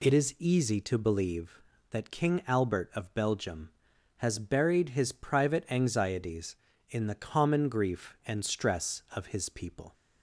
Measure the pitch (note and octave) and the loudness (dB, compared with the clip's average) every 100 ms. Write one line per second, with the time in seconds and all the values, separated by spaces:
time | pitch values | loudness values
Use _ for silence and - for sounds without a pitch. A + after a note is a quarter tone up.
0 | C3+ D3 C#3+ - E3+ F3+ A#2 G#2 - A#2 | 6 4 2 -2 2 2 2 -2 0 0
1 | A2 G2+ F#2 E2+ E2 - - _ _ A2+ | 2 2 0 -2 -8 -18 -20 _ _ -8
2 | - - E3+ F3 - B2+ B2+ G#2 - - | -8 -2 0 0 2 2 2 0 -2 -8
3 | F2+ - G#2+ G#2 - D#2+ D#2 _ _ _ | -6 -2 0 0 -4 -10 -14 _ _ _
4 | _ _ A#2 G#2+ G#2 C3+ D#3+ F3 D#3 B2+ | _ _ -4 -4 -2 2 4 2 2 0
5 | B2 - - C#3 C#3+ D#3+ - B2+ B2+ A2+ | -2 -4 -2 2 2 0 -2 0 2 2
6 | F#2+ F#2 F2 E2 E2+ - _ _ _ A#2 | 0 -2 -6 -10 -12 -16 _ _ _ -4
7 | G#2+ G2+ - D#3 D3 D3 D3 A2+ G2 F2 | -4 -6 -2 2 4 4 2 0 0 -2
8 | - - - G#2+ - - A#2+ F2 - - | -10 -14 -6 -6 -4 -2 0 0 -4 -8
9 | _ - - G#2 - - F2 - E2 _ | _ -10 -6 -8 -8 -10 -12 -12 -18 _
10 | _ _ | _ _